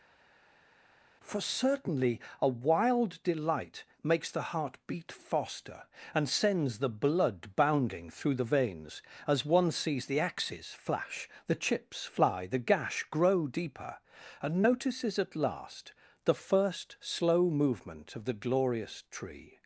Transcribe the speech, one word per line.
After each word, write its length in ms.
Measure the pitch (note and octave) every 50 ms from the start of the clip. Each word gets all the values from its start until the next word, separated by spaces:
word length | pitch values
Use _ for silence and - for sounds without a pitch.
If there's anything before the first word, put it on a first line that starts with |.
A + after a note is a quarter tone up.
| _ _ _ _ _ _ _ _ _ _ _ _ _ _ _ _ _ _ _ _ _ _ _ _
For 220 | - - - G#3
certainly 760 | - - - - B3 C4 C#4 C4+ - F#3+ D#3+ C3 B2+ B2 A#2 A2 - - - -
a 60 | -
wild 720 | C#3 B2+ A#2 B2 D3+ D#3+ F3 A3 B3+ B3 A#3+ A#3+ F#3 - - _
delight 600 | F3+ E3 D#3 D3+ D#3+ D#3+ B2 F2+ - - - - _ _ _
makes 300 | - D3 E3 E3 - -
the 220 | - D#3+ C3+ - -
heart 240 | E3 D3+ C3 - _ _
beat 240 | - F3 E3+ - -
faster, 720 | - - - - E3+ D3+ A#2 - - - _ - F2 - - _ _ - - - -
and 160 | D#3 D3+ D3
sends 500 | - - - G#3 G3 F3 D3+ C3+ A2 G#2
the 100 | C3+ B2+
blood 640 | A2 G#2+ - C#3+ D#3 F3+ F3 B2 G2+ E2+ - G2 -
bounding 540 | - C#3+ D3 D#3 D3 C3 G#2+ F#2 E2+ E2+ E2
through 260 | - - - D3+ C#3
the 100 | B2 B2
veins, 560 | A2+ D3 C#3 C3 G#2+ F2+ D#2 D#2 D2 - - _ - - - -
as 160 | - D3 C3 C#3
one 260 | D3 D#3+ F3+ F3+ E3+
sees 360 | D3 - - E3 D3 B2+ -
the 140 | - C3+ C#3+
axes 520 | E3 F3 - - - - - E2 E2+ -
flash, 560 | - - - - C#3+ G#2+ - - - - - - - - _
the 100 | - E3
chips 500 | - - - A#3 - - _ - - -
fly, 400 | - - - D#3 B2+ G2 F#2 F#2
the 120 | F#2 A#2+
gash 460 | C3 A#2 - G3+ E3 B2 G#2+ - - - _
grow 360 | - D3+ E3+ F#3 G3 F3+ D#3
deeper, 540 | C3 - E3+ F3 D3 _ - - A#2 - - _ _ - - - - - -
and 220 | - D3+ E3 F#3
notices 560 | G3+ A#3 B3+ B3 - C4+ B3 - - A3 -
at 180 | - F#3 - -
last 580 | D#3+ C#3+ A#2+ E2 C2+ B1 - - - - - - _ - - _ _ _
the 100 | - D3+
first 600 | - - - G3 F#3+ G3 G3 F3 - - _ - _
slow 480 | - - - - F#3 E3+ E3 F3 F3+ F3+
movement 680 | D#3 C#3+ D3+ C#3 A#2+ G2 - F#2 D#2+ D#2 D#2 - -
of 100 | A#2+ G#2
the 100 | A#2+ A#2
glorious 680 | G#2 G2+ A#2+ B2+ C3+ C3 B2+ A#2+ A2+ G2+ - - - - _
tree. 460 | - - - F2+ D2 C#2+ D2 - - _ _